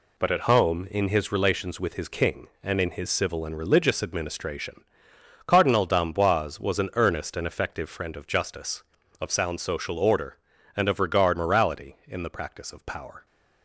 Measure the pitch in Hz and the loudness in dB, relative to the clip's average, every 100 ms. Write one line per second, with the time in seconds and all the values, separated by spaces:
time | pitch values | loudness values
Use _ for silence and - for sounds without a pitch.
0 | _ _ 90 87 - 123 87 82 95 104 | _ _ -2 0 4 6 6 2 -2 -2
1 | 98 104 98 98 98 90 92 85 90 - | 2 0 0 2 2 0 -6 -6 -6 -6
2 | 82 - 117 - - _ 98 98 90 - | -10 0 -2 -2 -18 _ -2 0 0 -4
3 | 92 - 95 82 78 78 82 160 143 - | -6 -2 -2 -2 -6 -6 2 2 2 -2
4 | 92 87 78 - 80 71 - - _ _ | -4 -4 -6 -6 -8 -8 -10 -12 _ _
5 | _ _ - - - 180 156 117 92 90 | _ _ -20 -16 4 6 6 4 4 2
6 | 82 82 98 82 76 - 98 92 98 120 | 0 2 4 4 -2 -6 -4 -2 -2 2
7 | 110 80 - - 85 - 95 - 78 - | 2 2 -4 -6 -6 -4 -4 -4 -8 -8
8 | 85 80 - 92 87 73 - - _ _ | -10 -10 -2 -2 -2 -10 -10 -10 _ _
9 | _ _ 90 - 90 87 - 85 - 85 | _ _ -4 -2 -2 -2 -4 -4 -4 0
10 | 101 95 69 _ _ _ _ - 101 92 | 2 2 0 _ _ _ _ -2 0 0
11 | 90 101 92 85 85 104 98 71 67 - | 2 4 4 4 2 4 2 0 -10 -20
12 | - 95 82 - 80 - - 76 - 78 | -12 -8 -8 -8 -10 -10 -16 -14 -12 -12
13 | 65 - _ _ _ _ | -12 -18 _ _ _ _